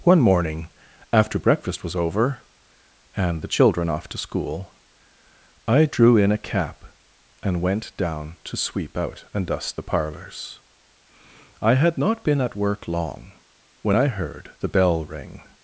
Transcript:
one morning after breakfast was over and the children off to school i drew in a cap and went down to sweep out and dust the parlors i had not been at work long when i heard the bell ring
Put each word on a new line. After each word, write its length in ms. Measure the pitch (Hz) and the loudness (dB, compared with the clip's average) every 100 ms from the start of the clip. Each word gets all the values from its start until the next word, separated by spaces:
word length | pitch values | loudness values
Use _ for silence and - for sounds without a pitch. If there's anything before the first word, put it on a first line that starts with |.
one 180 | - 180 | 6 6
morning 500 | 113 90 82 78 80 _ - _ - | 6 4 2 -6 -10 _ -20 _ 0
after 240 | 113 107 92 | 2 2 0
breakfast 460 | 110 151 - - | 2 2 -2 -8
was 120 | 85 | -6
over 440 | 87 85 98 127 131 _ _ _ _ _ _ _ | -2 -2 0 0 -2 _ _ _ _ _ _ _
and 280 | - 90 82 | -2 -2 -2
the 80 | - | -4
children 400 | - 123 87 85 | 2 4 4 -2
off 180 | 76 - | -4 -6
to 80 | - | -12
school 540 | - 95 76 80 95 _ _ _ _ _ _ _ _ _ - | -6 -4 -4 -6 -10 _ _ _ _ _ _ _ _ _ 0
i 160 | 127 | 2
drew 320 | 156 - 117 113 | 2 6 6 8
in 160 | 101 | 4
a 60 | 104 | 0
cap 480 | - 101 78 - - _ _ _ _ _ | -2 -4 -4 -8 -20 _ _ _ _ _
and 180 | 101 87 | -4 0
went 360 | 90 101 - - | 0 -2 -6 -6
down 400 | 87 78 78 80 - | -4 -4 -10 -14 -12
to 100 | 90 | -8
sweep 400 | - 104 78 87 | -6 -6 -6 -4
out 300 | 76 - - | -6 -8 -8
and 120 | 101 85 | -6 -4
dust 320 | 73 - | -4 -6
the 60 | - | -10
parlors 800 | - 90 78 78 87 - - - _ _ _ _ _ _ - - - _ | -4 -2 -2 -8 -16 -14 -16 -18 _ _ _ _ _ _ -20 -20 -20 _
i 120 | 110 | 2
had 220 | 131 170 160 | 4 2 2
not 260 | 156 226 | -2 0
been 180 | - 147 | 0 0
at 140 | 127 | -2
work 320 | 104 101 101 - | -2 -2 -2 -4
long 460 | 85 82 - 98 - _ _ _ _ | -4 -4 -8 -18 -20 _ _ _ _
when 160 | 107 | 0
i 140 | 101 139 | 2 2
heard 420 | 101 76 73 - - | -2 -8 -8 -18 -8
the 100 | 90 | -2
bell 360 | 95 92 82 | 2 4 2
ring 400 | 78 78 69 78 - _ | -4 -10 -12 -18 -20 _